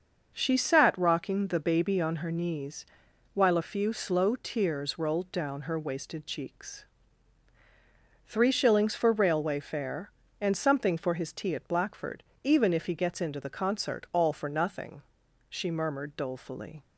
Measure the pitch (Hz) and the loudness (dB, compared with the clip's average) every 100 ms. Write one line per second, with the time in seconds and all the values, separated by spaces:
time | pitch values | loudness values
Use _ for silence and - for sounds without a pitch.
0 | _ _ _ - - 254 - 330 233 - | _ _ _ -6 0 0 4 6 6 4
1 | 175 165 - 196 196 170 170 165 175 190 | 2 2 0 -2 0 0 2 2 2 0
2 | 160 160 165 170 175 156 139 - - _ | 0 -2 -4 -2 -2 -4 -6 -10 -18 _
3 | _ _ _ - 185 170 - 202 208 226 | _ _ _ 2 4 4 0 -2 -2 -2
4 | - 180 190 254 - 233 185 143 143 - | -2 2 2 0 -4 -2 0 0 -6 -4
5 | 156 160 185 180 147 143 143 160 151 135 | -2 -2 -2 -4 -4 -6 -4 -4 -4 -6
6 | - 156 - - 135 _ - - - _ | -6 -10 -8 -8 -8 _ -16 -16 -20 _
7 | _ _ _ _ _ _ _ _ _ _ | _ _ _ _ _ _ _ _ _ _
8 | _ _ _ 214 247 262 247 214 214 - | _ _ _ 2 4 6 6 6 4 2
9 | 233 220 190 156 151 143 - 151 135 139 | 2 4 4 2 0 -2 -4 -6 -4 -6
10 | 196 _ _ _ 202 196 277 277 202 170 | -8 _ _ _ -2 2 2 2 2 0
11 | 180 170 160 - 196 143 _ 175 202 - | 0 -2 -4 -4 -4 -4 _ -2 -2 -6
12 | - - _ _ 269 302 208 165 - 165 | -10 -10 _ _ 2 4 4 2 -2 -2
13 | 175 - 165 143 135 - 190 214 - 123 | -2 -2 -4 -4 -8 -4 -4 -2 -4 -8
14 | - 175 160 143 143 151 180 - - 143 | -4 0 2 0 -4 -2 -2 -4 -12 -14
15 | - _ _ _ _ - 180 165 160 139 | -20 _ _ _ _ -6 -4 -2 -2 -4
16 | 147 - 131 131 - 131 104 156 _ | -10 -6 -8 -8 -10 -12 -10 -14 _